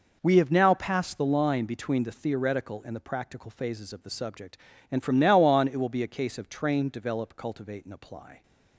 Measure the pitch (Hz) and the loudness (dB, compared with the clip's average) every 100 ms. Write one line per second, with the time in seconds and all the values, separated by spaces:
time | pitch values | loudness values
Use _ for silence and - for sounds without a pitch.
0 | _ _ 170 185 139 170 190 175 - 185 | _ _ 4 6 6 4 6 4 0 -4
1 | 175 - 139 143 147 131 110 117 - 135 | -4 -4 0 2 2 0 -2 -6 -2 -2
2 | 113 - 156 135 131 135 123 107 - 113 | -2 -4 -4 0 0 -2 -4 -12 -10 -12
3 | - 131 123 120 113 - 120 110 104 98 | -8 -8 -8 -14 -16 -8 -8 -8 -12 -16
4 | - - 117 - 95 - - - _ 127 | -14 -10 -10 -10 -20 -20 -20 -20 _ -4
5 | - 131 160 196 156 139 135 131 127 123 | 0 4 6 6 6 6 2 -2 -4 -4
6 | 117 - 127 - 98 - 151 143 139 123 | -6 -4 -6 -8 -14 -6 -2 -2 -2 -6
7 | 113 113 110 - 117 - 104 104 95 101 | -6 -6 -8 -10 -12 -10 -14 -14 -16 -20
8 | - 87 67 - _ _ _ | -18 -20 -20 -20 _ _ _